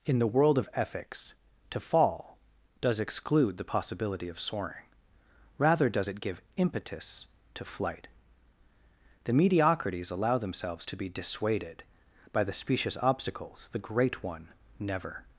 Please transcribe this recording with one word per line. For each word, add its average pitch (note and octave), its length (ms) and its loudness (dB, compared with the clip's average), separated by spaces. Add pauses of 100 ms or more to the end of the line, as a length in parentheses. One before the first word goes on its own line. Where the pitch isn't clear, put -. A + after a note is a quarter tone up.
In C3+ 140 2
the A#2 100 4
world C3+ 300 6
of A#2 160 0
ethics - 640 -6 (340)
to - 100 -4
fall A#2 600 0 (420)
does A#2+ 180 2
exclude A2 580 2
the F2+ 60 -6
possibility F#2+ 640 -2
of E2 120 -10
soaring, - 460 -6 (760)
rather D#3 300 4
does G2 200 0
it G2+ 140 -6
give F#2 200 -4 (140)
impetus - 720 -2 (280)
to - 100 -8
flight. - 420 -6 (1160)
The A#2 80 2
mediocrities D#3 760 4
allow A2 280 0
themselves F#2 480 -4
to - 100 -8
be F#2+ 140 -6
dissuaded F#2+ 760 -2 (480)
by G#2 140 2
the G2 80 -4
specious - 480 0
obstacles - 720 -2
the A2 60 -2
great A#2+ 440 0
one E2 260 -10 (300)
never. F#2+ 460 -6 (140)